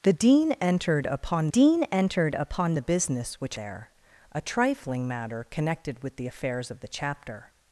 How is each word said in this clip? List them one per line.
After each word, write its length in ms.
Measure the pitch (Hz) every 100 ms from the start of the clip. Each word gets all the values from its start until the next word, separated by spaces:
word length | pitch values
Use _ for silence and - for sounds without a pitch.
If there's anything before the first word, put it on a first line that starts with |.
The 100 | 196
dean 400 | 170 233 285 320
entered 520 | - 180 180 - 151
upon 440 | 131 139 - 165 156
dean 380 | 233 294 330
entered 500 | 302 190 190 - 156
upon 420 | - - - 175
the 80 | 156
business 580 | 131 175 - 127 117 -
which 160 | 135
there, 360 | - 104 95 113 _ _ - -
a 80 | 151
trifling 680 | - - 254 277 139 127 127
matter 380 | 120 113 113 117
connected 520 | - 160 165 - 123
with 140 | 135 -
the 100 | 123
affairs 440 | - 135 123 120
of 100 | 117
the 80 | -
chapter. 640 | - 143 143 - 107 - _ _